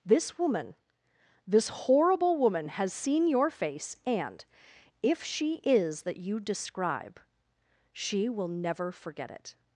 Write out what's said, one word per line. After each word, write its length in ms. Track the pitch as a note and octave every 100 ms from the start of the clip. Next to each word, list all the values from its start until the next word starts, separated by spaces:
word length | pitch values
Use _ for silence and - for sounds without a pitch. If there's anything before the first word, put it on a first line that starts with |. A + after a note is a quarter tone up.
This 320 | F3 C4+ - -
woman 380 | E4+ F#3+ B2+ - _ _ _ _ _ _ -
this 220 | G#3 -
horrible 680 | - - C4+ E4+ F#4 F4+ E4
woman 320 | A#3+ F3 D#3
has 240 | - F#3+
seen 340 | - C4+ D4+ E4+
your 220 | B3+ D4+
face, 480 | - D#3 C#3+ - -
and, 400 | - A3 B2+ F#2+ - _ - - _ _
if 220 | A#3 E4
she 360 | - - D#4 D#4+
is 400 | C#4 B3 E3 D3+
that 140 | - -
you 220 | F3+ G#3+
describe, 800 | G#3 F#3+ - - F3+ C3 - - _ _ _ _ _ _ _
she 380 | - - G3+ A3+
will 180 | A3 F3
never 440 | F3 E3+ E3 F3+
forget 400 | - E3+ D3 B2
it. 240 | - - - _